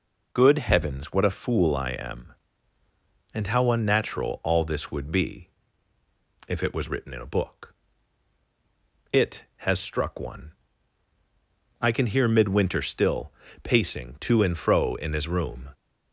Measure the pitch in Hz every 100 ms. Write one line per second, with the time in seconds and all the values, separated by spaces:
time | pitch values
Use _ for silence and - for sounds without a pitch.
0 | _ _ _ - 131 143 120 92 73 67
1 | 71 95 101 - - 117 82 69 64 62
2 | 60 58 - - _ _ _ _ _ _
3 | _ _ - 113 101 120 127 117 104 107
4 | 107 - 58 - - 82 80 73 - 73
5 | 71 92 58 50 - _ _ _ _ _
6 | _ _ _ _ - 87 90 80 - -
7 | - 62 62 98 - _ - _ _ _
8 | _ _ _ _ _ _ _ _ _ _
9 | _ 131 120 - - _ - 95 - -
10 | 76 - 62 57 73 _ _ _ _ _
11 | _ _ _ _ _ _ _ _ 120 120
12 | 120 120 120 113 101 101 95 76 - -
13 | 95 65 - _ - - - 123 - 73
14 | 64 67 - 117 95 85 - 92 65 62
15 | 78 78 80 90 69 58 67 _ _ _
16 | _